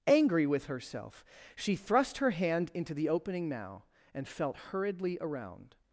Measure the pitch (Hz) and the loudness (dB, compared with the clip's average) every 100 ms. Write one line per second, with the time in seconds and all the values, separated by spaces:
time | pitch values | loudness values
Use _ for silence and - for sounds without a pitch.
0 | - 196 294 165 143 139 - 127 - 120 | 6 6 6 4 4 0 -2 -8 -8 -10
1 | 107 - - - - - - 190 - 233 | -10 -14 -20 -20 -20 -6 -2 -2 4 4
2 | 269 - 269 165 180 165 170 - 165 147 | 4 2 0 2 2 2 0 -4 -4 -2
3 | 156 170 185 180 165 123 95 98 _ _ | 0 0 0 -4 -4 -4 -8 -12 _ _
4 | _ 139 135 - 147 - - 190 202 180 | _ -10 -10 -4 -4 -4 -8 -4 -4 -2
5 | 185 175 165 143 98 98 101 _ _ | -4 -4 -4 -6 -8 -14 -18 _ _